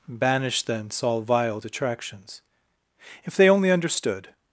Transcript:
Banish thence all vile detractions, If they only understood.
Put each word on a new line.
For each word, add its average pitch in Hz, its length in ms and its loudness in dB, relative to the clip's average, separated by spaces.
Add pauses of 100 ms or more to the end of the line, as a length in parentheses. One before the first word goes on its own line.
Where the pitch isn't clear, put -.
Banish 131 560 -2
thence 110 400 -6
all 117 180 0
vile 117 380 0
detractions, 113 840 -10 (840)
If 175 100 -12
they 190 140 8
only 190 200 4
understood. 147 600 -2 (240)